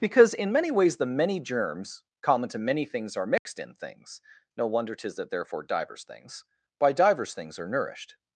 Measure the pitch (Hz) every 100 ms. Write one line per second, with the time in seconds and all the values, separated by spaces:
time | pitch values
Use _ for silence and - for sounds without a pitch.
0 | 214 262 233 - 202 254 349 214 180 -
1 | 127 131 165 190 127 123 92 80 101 -
2 | _ _ - 127 123 113 113 151 143 120
3 | 107 101 95 160 - - - - - -
4 | - - _ - _ - 113 113 113 110
5 | 104 87 90 87 82 80 - 82 - -
6 | - 58 - - _ _ _ _ 143 135
7 | 196 170 104 - 80 85 87 131 95 -
8 | - - _